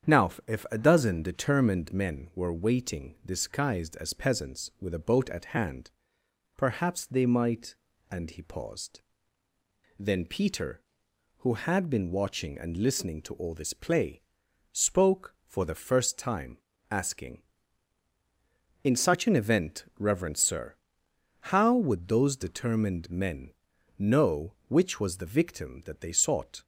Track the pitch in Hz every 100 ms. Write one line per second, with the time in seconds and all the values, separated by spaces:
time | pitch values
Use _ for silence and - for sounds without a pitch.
0 | - 151 92 - - 107 - 110 139 170
1 | 117 85 82 - - 143 120 92 78 95
2 | 95 71 82 - 90 85 107 123 123 76
3 | 69 - - 92 - - 143 95 80 -
4 | - - 135 127 69 64 - _ 92 82
5 | - 123 131 87 - 120 92 65 - _
6 | _ _ _ _ _ - 131 - 175 175
7 | - 131 127 120 120 117 - - _ _
8 | _ 90 82 - 78 - 55 - - -
9 | _ _ _ _ _ _ _ _ _ -
10 | 101 95 82 - 202 - 69 - _ _
11 | _ _ _ _ 127 113 - 185 170 120
12 | 87 95 98 - 78 71 85 85 120 131
13 | 92 78 - - 87 78 76 - - 165
14 | 80 - _ _ _ _ _ - - -
15 | 190 190 - _ _ - 82 82 - 127
16 | 120 - - 101 64 - _ _ _ 104
17 | 90 - 62 - _ _ _ _ _ _
18 | _ _ _ _ _ _ _ _ 139 120
19 | - 180 - 160 104 110 76 - - _
20 | 104 95 85 87 - 82 58 _ _ _
21 | _ _ _ _ - 190 226 247 165 92
22 | 87 113 139 139 117 - 120 113 104 90
23 | 80 87 95 71 65 _ _ _ _ -
24 | 101 135 123 76 78 _ _ 143 180 -
25 | 98 87 87 123 123 - 71 64 - -
26 | 82 - - 139 - -